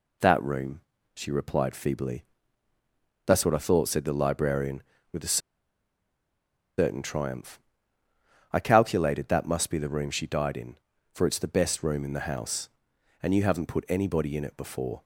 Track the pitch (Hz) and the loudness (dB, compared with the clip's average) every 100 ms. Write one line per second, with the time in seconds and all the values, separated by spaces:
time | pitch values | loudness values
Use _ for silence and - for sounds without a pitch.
0 | _ _ 95 82 69 69 67 71 _ _ | _ _ 6 6 2 -4 -4 -10 _ _
1 | _ - - 71 - 76 65 - 73 65 | _ -10 -2 -2 0 0 0 -2 -4 -2
2 | 65 62 _ _ _ _ _ _ _ _ | -4 -6 _ _ _ _ _ _ _ _
3 | _ _ - 92 87 78 - 87 - 80 | _ _ 2 4 4 0 4 4 4 -2
4 | 71 71 71 69 73 69 69 67 _ _ | -2 0 0 2 0 0 -2 -6 _ _
5 | _ 82 - - _ _ _ _ _ _ | _ -10 -2 -4 _ _ _ _ _ _
6 | _ _ _ _ _ _ _ - 76 67 | _ _ _ _ _ _ _ 0 0 0
7 | - 78 69 62 - - _ _ _ _ | -6 -4 -4 -6 -12 -20 _ _ _ _
8 | _ _ _ _ _ - - 113 113 98 | _ _ _ _ _ -4 6 6 6 2
9 | 76 73 67 82 - 82 - 80 73 73 | 0 -2 0 0 0 -2 -2 -2 -2 -4
10 | 71 - 76 78 71 65 60 - _ _ | -4 -4 -4 -2 -2 -4 -10 -16 _ _
11 | _ - 85 - 80 92 85 - 80 73 | _ 0 0 2 0 2 2 0 -2 -2
12 | 69 69 78 65 57 - - _ _ _ | -2 -4 -4 -6 -4 -8 -8 _ _ _
13 | _ _ 87 98 101 87 76 - - 92 | _ _ 0 2 2 0 0 -4 -2 -2
14 | 98 82 76 73 71 - 69 - 64 55 | 2 0 0 -4 -6 -8 -10 -6 -6 -6